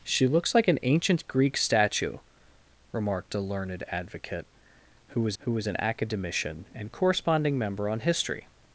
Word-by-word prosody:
"She 130 - +3
looks 165 - +2
like 230 -2 +6
an 170 -6 +5
ancient 165 +6 +3
Greek 135 +1 +2
statue," 105 -2 +3 0.7
remarked 105 -4 -3
a - - 0
learned 95 -2 -5
advocate, - - -7 0.6
who 120 - -1
was 110 -3 -1
who 125 -4 -2
was 110 -2 -2
an 105 - -1
Academician 100 -6 -3
and 105 +2 -10
corresponding 160 -6 +2
member 105 -2 -2
on 110 +1 -2
history. 170 0 0
110 Hz, 150 wpm, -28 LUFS, 105-150 Hz, 0.7 s, like